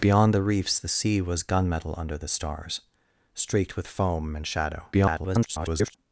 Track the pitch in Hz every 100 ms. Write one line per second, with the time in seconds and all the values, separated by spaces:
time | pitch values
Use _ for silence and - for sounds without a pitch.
0 | 101 101 107 104 98 101 92 - - -
1 | 110 104 87 87 - 92 92 80 80 80
2 | 80 76 76 - 78 76 - - _ _
3 | _ _ _ - - 107 92 - - -
4 | 95 82 78 76 78 85 78 80 - 98
5 | 98 82 92 95 - - 82 80 - _
6 | _